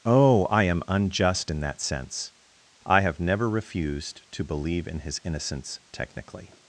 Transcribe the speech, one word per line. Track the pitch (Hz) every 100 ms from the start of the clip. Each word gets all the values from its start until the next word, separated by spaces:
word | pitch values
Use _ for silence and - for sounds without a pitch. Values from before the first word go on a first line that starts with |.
'Oh, | 117 127 139 113
I | 90 107
am | 92 85 -
unjust | 98 98 - 90 90 -
in | 76
that | 73 -
sense. | - 71 64 - - _ _ _ _ _ -
I | 95
have | 95 78
never | 87 101 117
refused | 110 - 92 76 71 - - _
to | -
believe | 76 76 76 85 82
in | 82
his | 80 -
innocence | 90 78 - 71 - - _
technically. | - - - - - 92 -